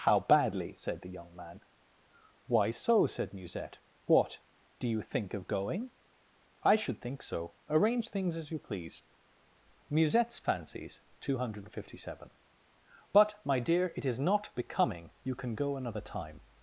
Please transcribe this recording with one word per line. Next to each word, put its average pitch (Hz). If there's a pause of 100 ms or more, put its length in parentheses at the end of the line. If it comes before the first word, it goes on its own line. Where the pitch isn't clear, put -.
How 107
badly," 98
said -
the 92
young 85
man. 87 (840)
"Why 110
so?" 214
said 104
Musette." 92 (240)
What, 143 (400)
do 123
you 110
think 110
of 95
going?"" 120 (720)
I 190
should 143
think 123
so. 85 (160)
Arrange 214
things 185
as 160
you 160
please." 90 (880)
musette's 160
fancies. 80 (160)
Two 135
hundred 107
fifty -
seven" - (840)
But, 208
my 135
dear, 170
it 123
is 123
not 196
becoming. 98 (140)
You 131
can 123
go 143
another 117
time." 80 (200)